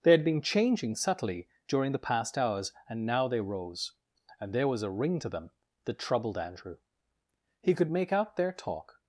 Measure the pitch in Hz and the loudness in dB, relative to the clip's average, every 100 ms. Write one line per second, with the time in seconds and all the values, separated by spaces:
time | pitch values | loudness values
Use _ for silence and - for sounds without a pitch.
0 | 165 165 156 156 - 202 240 240 113 110 | 8 8 6 0 0 2 2 2 -2 -2
1 | - 185 104 87 - _ - 135 135 135 | -2 0 -2 -4 -10 _ 0 0 2 -2
2 | - 117 120 - 120 98 95 - - 113 | 0 -2 0 0 0 0 -4 -10 -10 -4
3 | 113 123 131 120 98 98 90 87 - _ | 0 0 2 0 -2 -4 -6 -8 -10 _
4 | _ _ _ - 101 117 139 120 104 95 | _ _ _ -12 -4 0 0 0 -2 -2
5 | 147 175 110 82 80 _ _ _ - 117 | 0 0 -4 -6 -10 _ _ _ -8 -6
6 | - 123 113 90 85 90 92 - _ _ | -2 -2 0 -4 -6 -10 -14 -14 _ _
7 | _ _ _ _ _ _ - 175 160 175 | _ _ _ _ _ _ 0 2 2 2
8 | 180 196 214 - 180 180 - 80 - _ | 0 0 0 -2 -2 -4 -8 -8 -10 _